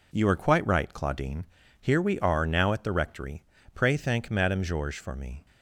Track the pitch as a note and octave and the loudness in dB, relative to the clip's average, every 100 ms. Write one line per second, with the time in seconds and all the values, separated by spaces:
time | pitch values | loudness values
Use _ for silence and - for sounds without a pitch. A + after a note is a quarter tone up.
0 | _ A2 G#2+ F#2 - E3 A2 F2 C#2+ - | _ 2 4 4 4 2 4 0 0 -6
1 | C#2+ C2+ C2+ D2+ - _ _ _ - D3 | -4 -4 -6 -6 -10 _ _ _ 0 0
2 | G3 G3 F#2 D#2 D#2+ E2 F#2+ A2 A2 F2 | 0 0 2 2 2 2 2 0 -2 -2
3 | D2+ - C2+ D2+ _ _ - - B2+ D3 | -2 -6 -12 -12 _ _ -20 0 0 0
4 | - A#2 - G#2+ F#2 F#2+ E2+ E2 D2 - | 0 -2 -2 0 2 0 -2 -4 -4 -8
5 | - C2 C2 C2+ _ _ | -10 -10 -10 -12 _ _